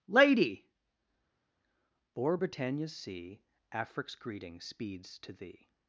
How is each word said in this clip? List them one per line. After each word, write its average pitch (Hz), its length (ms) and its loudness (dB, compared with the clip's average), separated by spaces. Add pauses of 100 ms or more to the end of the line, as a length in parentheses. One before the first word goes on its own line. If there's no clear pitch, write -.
Lady! 233 640 6 (1400)
o'er 147 200 2
Britannia's 151 640 -4
sea 92 460 -12 (300)
Afric's 113 440 -6
greeting 92 440 -10
speeds 98 580 -10
to - 160 -14
thee! - 360 -18 (200)